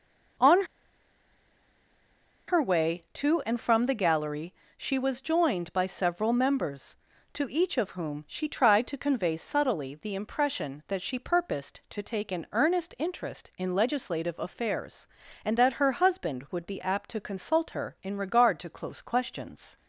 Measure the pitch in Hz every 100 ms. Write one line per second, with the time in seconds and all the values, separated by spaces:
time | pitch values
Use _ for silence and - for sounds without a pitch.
0 | _ _ _ _ 262 359 370 _ _ _
1 | _ _ _ _ _ _ _ _ _ _
2 | _ _ _ _ - 349 214 170 160 170
3 | _ - 285 320 208 233 - 226 247 233
4 | 180 160 151 147 170 _ _ _ - 269
5 | 269 247 - 330 320 185 170 185 185 -
6 | 180 170 220 240 262 277 160 139 - -
7 | _ _ _ - 254 269 370 - 196 180
8 | 160 147 - - 302 - 240 208 240 269
9 | 294 254 175 160 - 294 285 175 135 151
10 | 214 196 208 - 285 - 143 143 - 190
11 | - 247 - 349 339 143 - - _ -
12 | 202 214 220 175 - 220 302 359 330 -
13 | 339 - 143 123 - - 185 180 247 294
14 | - 160 165 160 175 - 233 156 73 -
15 | - _ - - 208 226 254 247 277 254
16 | 370 359 160 127 139 175 170 196 185 202
17 | - 214 - 196 - 320 320 156 117 -
18 | 190 202 196 233 240 160 175 - 151 135
19 | - 247 240 - 120 - - -